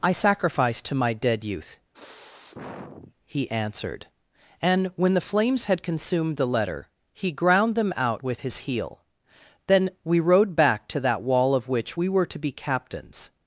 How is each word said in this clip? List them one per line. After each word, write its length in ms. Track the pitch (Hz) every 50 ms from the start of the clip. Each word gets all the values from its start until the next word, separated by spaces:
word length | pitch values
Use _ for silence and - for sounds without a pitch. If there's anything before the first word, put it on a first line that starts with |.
| -
'"I 100 | 180
sacrifice 680 | 180 - - 208 202 - - 160 - - 127 120 117 - -
to 120 | - 143
my 180 | 135 123 120 113
dead 300 | 107 - 123 117 107 107
youth," 340 | 107 98 78 - - - _ _ _ _ - - - - - - - - - - - - - - - - - - - - - - - _ _ _
he 240 | _ - 143 131 -
answered, 560 | 113 113 107 107 104 - - 90 62 - - _ _ _ _ _ _ _ _ _ _ _
and, 280 | - 180 185 190 185 185 185
when 160 | - 180 185
the 80 | 190 180
flames 440 | - - - 208 220 247 269 247 -
had 180 | - 190 170
consumed 560 | - - 165 156 - - 185 165 160 160 151 135
the 80 | 135
letter, 420 | 123 127 117 104 92 80 73 71 _ _ _ _ _
he 180 | _ - - 185
ground 440 | 143 - 175 180 180 196 214 233 214
them 180 | 226 220 196 -
out 280 | - 131 120 113 -
with 200 | 131 127 120 -
his 160 | - 131 -
heel. 440 | - - - 127 110 87 64 - _ _ _ _ _ _ _ _ - - - _ _ _
Then 240 | - 196 190 190 180 - _ _
we 160 | 160 175 170
rode 340 | 156 170 180 190 220 202 165
back 340 | 165 151 135 110 104 _ -
to 100 | - 147
that 240 | 123 127 117 87 107
Wall 320 | 127 131 127 127 135 139
of 120 | 131 113
which 300 | 127 131 117 110 - -
we 140 | 170 175 190
were 180 | 190 190 175
to 120 | - - 147
be 120 | 143 143
Captains.' 800 | - - - 151 135 127 _ _ - 78 69 - - - - - _ _ _